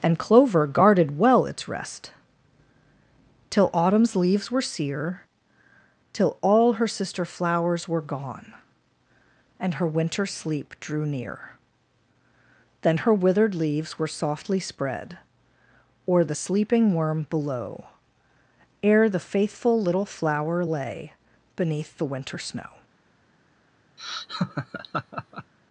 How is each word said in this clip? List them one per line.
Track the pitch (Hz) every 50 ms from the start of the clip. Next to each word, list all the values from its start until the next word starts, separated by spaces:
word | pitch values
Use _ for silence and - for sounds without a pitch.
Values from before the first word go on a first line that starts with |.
| -
And | 170 170
Clover | - - - 214 240 285 254 190 165 151
guarded | 139 135 - 180 208 208 180 160 139 143 147
well | 202 254 254 202 147
its | 135 - - -
rest, | - - - - - - - - - - _ _ _ _ _ _ _ _ _ _ _ _ _ _ _ _ _ _ _ _ _ _ _ _ _ _ _
Till | - 208 190 - -
Autumn's | 175 165 185 202 220 233 233 -
leaves | 185 180 180 196 202 - -
were | 240 269
sere, | 254 - - - 151 139 139 151 143 175 180 - - _ _ _ _ _ _ _ _ _ _ _ _ _ _ _ _ _
Till | - - 196 151 - _
all | - 190 208 220 233 240 233
her | 208 226
sister | 214 - - 196 - - - 170
flowers | - - - 180 170 170 170 170 175 170 170 -
were | - 165 165
gone, | 151 143 143 135 139 127 113 - - - - - _ _ _ _ _ _ _ _ _ _ _ _ _ _ _ _ _ _ _ _
And | 202 185 156
her | - 180
winter | 160 151 160 160 165 - - 196
sleep | 190 - - - 160 156 143 - _ - _
drew | - - 151 151 151
near. | 147 143 131 117 101 - - - - - _ _ _ _ _ _ _ _ _ _ _ _ _ _ _ _ _ _ _ _ _ _ _ _ _
Then | - 170 160
her | 160 - 240 214
withered | 202 180 185 180 208 220 220 190
leaves | 165 165 151 147 151 160 - - -
were | 156
softly | 151 - - 160 151 147 - - - 190 190
spread | - - - - 139 135 120 85 - - 175 - _ _ _ _ _ _ _ _ _ _ _ _ _ _ _ _ _ -
O'er | 180 175 170
the | 143
sleeping | 151 - - - 185 208 214 - 240 233 233 214 180
worm | 165 156 156 156 160 151 _
below, | 165 156 143 147 135 120 107 98 107 - - - _ _ _ _ _ _ _ _ _ _ _ _ _ _ _ _ _ _
Ere | - 208 214 214 220 226
the | 190 180
faithful | - - - 202 208 208 - - - 240 233 226
little | 208 175 175 190 202
flower | - - - 165 156 151 147 151 160 170 175
lay | 180 160 160 143 135 120 98 - - 151 - _ _ _ _ _ _ _ _
Beneath | - 185 160 156 151 156 - _
the | - 160
winter | 135 139 131 135 - - 180
snow. | - - - 117 - - - - _ _ _ _ _ _ _ _ _ _ _ _ _ _ _ _ _ _ _ _ _ _ _ - - - - - - _ - - 185 - - - 123 _ - - - _ - 156 - _ - - - _ - - - _ _ _ _ _